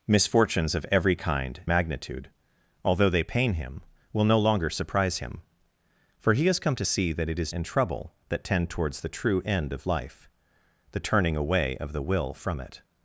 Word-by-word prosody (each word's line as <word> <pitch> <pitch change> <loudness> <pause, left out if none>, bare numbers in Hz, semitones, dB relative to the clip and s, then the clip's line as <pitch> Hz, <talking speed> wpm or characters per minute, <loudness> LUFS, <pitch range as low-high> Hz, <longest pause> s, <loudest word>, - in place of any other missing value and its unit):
Misfortunes 105 -5 +4
of - - -2
every 90 - +5
kind 70 -7 -3
magnitude, 85 -4 -1 0.6
although 95 +2 +4
they 85 -3 +2
pain 120 +1 +1
him, 70 -5 -8 0.3
will 105 - +2
no 110 +1 +5
longer 105 -7 +2
surprise 95 +2 0
him, - - -10 0.8
for 110 - +3
he 145 +10 +2
has 185 -1 +4
come 150 -7 0
to 100 - -3
see 90 -2 +2
that 80 +1 -3
it 80 - -4
is 80 -3 -2
and 85 -1 -4
trouble - - -2
that - - -4
tend 85 -3 0
towards 80 -6 -3
the - - -6
true 95 -2 0
end 90 -10 -1
of 70 - -8
life, - - -4 0.6
the - - -4
turning 90 -7 +2
away 75 -4 0
of 75 +1 -8
the 75 - -3
will 85 -4 -1
from - - -5
it. - - -13
90 Hz, 190 wpm, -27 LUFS, 80-105 Hz, 0.8 s, every